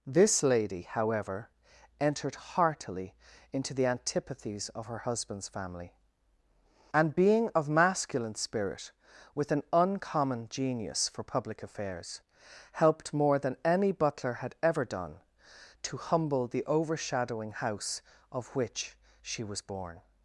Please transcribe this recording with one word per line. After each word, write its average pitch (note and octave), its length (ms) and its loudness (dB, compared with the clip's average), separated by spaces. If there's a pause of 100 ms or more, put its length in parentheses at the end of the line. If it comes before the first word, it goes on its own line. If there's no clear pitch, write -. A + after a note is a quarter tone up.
This E3+ 360 6
lady, G#2+ 400 2
however, G#2+ 680 -2 (480)
entered C#3+ 340 0
heartily G#2 800 -2 (380)
into C3+ 220 -4
the B2+ 120 2
antipathies B2 840 -4
of A2+ 160 -10
her A2+ 140 -8
husband's A2 500 -6
family, F2+ 440 -10 (1000)
and D#3 240 4
being G#3+ 400 6
of D3+ 120 2
masculine D3+ 680 2
spirit, - 560 -4 (420)
with D3 160 -2
an D3 220 2
uncommon D#3+ 760 2
genius B2 580 -2
for - 160 -8
public A2 400 -4
affairs, F#2+ 580 -8 (520)
helped - 380 2
more D3 280 4
than C3 240 -2
any F#3+ 260 4
Butler C#3+ 440 0
had A#2+ 280 -8
ever D#3+ 240 2
done F2 320 -8 (640)
to - 160 -8
humble C#3+ 480 0
the A#2+ 200 -2
overshadowing B2+ 840 -2
house - 480 -6 (320)
of B2+ 220 -8
which - 460 -4 (220)
she - 220 -8
was G2+ 180 -8
born. F2 400 -10 (240)